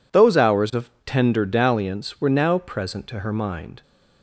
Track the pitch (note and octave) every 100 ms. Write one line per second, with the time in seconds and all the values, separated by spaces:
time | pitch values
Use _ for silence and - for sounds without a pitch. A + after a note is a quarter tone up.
0 | _ F#3 A#3 D#3+ A2+ G2+ G#2+ A#2+ A#2 _
1 | - C3 B2 A2+ G2 A#2 B2+ A2+ F#2+ G2
2 | - - C#3+ C#3 D#3 F3+ F3+ - F#2 G2
3 | - G#2+ G#2 G#2+ G#2 E2+ E2 - _ _
4 | _ _